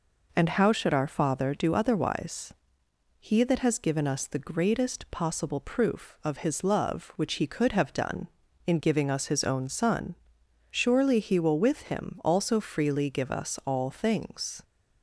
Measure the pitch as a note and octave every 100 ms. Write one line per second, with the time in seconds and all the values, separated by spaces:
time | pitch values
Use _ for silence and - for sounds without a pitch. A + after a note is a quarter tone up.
0 | _ _ _ - E3 - G3+ A3+ F3 D3
1 | C#3 - C#3+ C3 C3+ C#3+ E3 - A3+ G#3
2 | C3+ - E3+ - - - _ _ _ _
3 | _ _ - G#3+ B3 B3+ B3 A3+ D#3+ D#3
4 | D3 C3 - C#3 - E3 F#3 A3+ B3+ -
5 | - - D#3+ - D3+ C#3+ - - G#3 -
6 | - - D#3 C#3+ E3 - F#3 G3+ B2 E3
7 | - - D#3 - D#3 - B3 G3+ E3 -
8 | - - - _ _ _ - E3+ D#3+ D3+
9 | C#3 C3+ - C#3+ - C3+ C3 - A#3 F#3+
10 | - - _ _ _ _ _ - B3 B3+
11 | C#4 A#3 - F#3 D#3+ D3+ A#3 D4 - -
12 | - - - F3+ - A3 - - D3 C#3
13 | C#3+ C3+ C3 - - - - C3 C3 -
14 | A3+ G#3 - - - - _ _ _ _